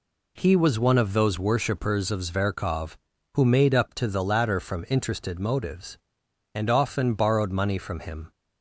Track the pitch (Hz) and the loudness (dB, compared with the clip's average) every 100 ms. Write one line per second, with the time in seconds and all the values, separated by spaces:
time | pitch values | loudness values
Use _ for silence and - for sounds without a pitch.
0 | _ _ _ - 185 185 160 110 123 127 | _ _ _ 0 4 6 4 4 4 4
1 | 104 104 107 87 98 117 - 98 107 101 | 4 2 2 2 0 0 0 -4 -2 -2
2 | 92 101 90 92 101 - 90 80 80 - | -2 -4 -4 -2 -2 -2 -4 -4 -6 -12
3 | _ _ _ - 123 127 143 127 117 - | _ _ _ 2 4 6 4 4 0 -4
4 | 117 98 95 107 117 95 - 90 - 131 | -4 -2 0 0 0 -2 -4 -8 -2 -2
5 | - 110 - 87 101 135 90 87 - - | -2 -6 -6 -6 -4 -4 -6 -10 -16 -20
6 | _ _ _ _ _ 110 110 123 139 - | _ _ _ _ _ -6 0 0 0 -2
7 | 127 104 107 110 104 95 101 95 - 85 | -2 0 2 2 0 0 0 -2 -6 -8
8 | - 78 78 _ _ _ | -8 -12 -14 _ _ _